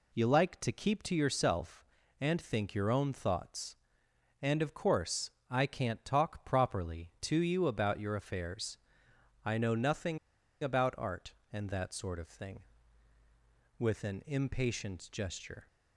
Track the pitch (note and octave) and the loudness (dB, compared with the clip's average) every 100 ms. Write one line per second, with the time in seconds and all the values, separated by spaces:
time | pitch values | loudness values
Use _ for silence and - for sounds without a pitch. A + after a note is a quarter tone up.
0 | _ - A2+ D3 F3+ - - - G3 G#3+ | _ 0 6 6 4 0 -4 0 0 0
1 | - F3 C#3+ - C#3+ E2+ - - _ _ | 0 2 2 2 2 2 -2 -14 _ _
2 | _ _ C#3 E3+ - A2+ G2+ G#2 G2+ B2+ | _ _ -2 -2 0 -2 0 0 2 2
3 | C#3+ B2+ G#2 F2 - - - - _ _ | 0 0 0 0 -2 -10 -10 -14 _ _
4 | _ _ _ _ C#3 D#3 D#3 - G3+ A#2+ | _ _ _ _ -2 0 -2 0 2 4
5 | D#2+ - - _ _ B2 C#3 - B2 A2 | 2 -4 -6 _ _ 0 0 0 -2 -2
6 | - C#3 E3 - - C3+ B2+ G2+ E2+ E2 | 0 0 0 -4 0 2 4 0 -4 -6
7 | E2 _ - D#3 F3 F#3 E3 G#2+ G#2 G2+ | -12 _ 0 2 2 2 2 2 0 0
8 | G#2 G#2 - F#2+ E2+ G#2+ - - _ _ | -2 -4 -2 -4 -4 -6 -10 -12 _ _
9 | _ - _ _ G#2 A2 A#2 A2+ C3 D#3 | _ -20 _ _ -2 0 2 2 2 0
10 | F3 D#3 _ _ _ _ C#3 B2+ B2+ - | -2 -4 _ _ _ _ 0 2 2 0
11 | A2+ F2+ - - _ G#2+ G2+ F#2+ F#2 - | -4 -4 -10 -20 _ -6 -4 -2 -4 -6
12 | G2 E2+ E2 - G2 F#2+ - _ _ _ | -6 -6 -8 -12 -12 -12 -18 _ _ _
13 | _ _ _ _ _ _ _ _ A#2+ G2+ | _ _ _ _ _ _ _ _ 0 0
14 | G#2 G2 - C#3 C3+ - B2 - G#2 F2+ | -4 -6 -4 -2 -2 0 0 0 -6 -8
15 | - - F#2+ - - - - _ _ | -10 -6 -6 -6 -12 -16 -16 _ _